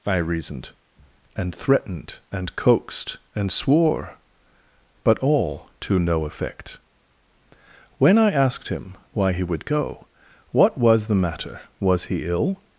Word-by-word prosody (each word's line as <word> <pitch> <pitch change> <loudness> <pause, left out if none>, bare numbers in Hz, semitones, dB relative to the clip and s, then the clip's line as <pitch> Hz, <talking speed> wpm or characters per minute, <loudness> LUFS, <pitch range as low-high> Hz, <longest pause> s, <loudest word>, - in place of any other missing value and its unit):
I 95 -3 +1
reasoned, 80 -6 -4 0.6
and 90 -1 -4
threatened, 100 - -1
and 95 -3 -6
coaxed, - - +1 0.2
and 100 -2 -2
swore, 155 +7 +3 0.9
but 110 - +4
all 135 - 0
to 95 - +1
no 85 -2 0
effect. 75 - -8 1.2
"When 200 +4 +6
I 220 -2 +5
asked 135 -3 +1
him 95 0 -7 0.2
why 95 -3 +1
he 90 +1 -2
would 85 -2 -4
go, 150 -1 -3 0.4
what - - +4
was 115 -2 +4
the 105 - +2
matter, 85 -4 -3 0.2
was 95 -2 +1
he - - -4
ill? 190 - -1
95 Hz, 130 wpm, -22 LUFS, 85-135 Hz, 1.2 s, When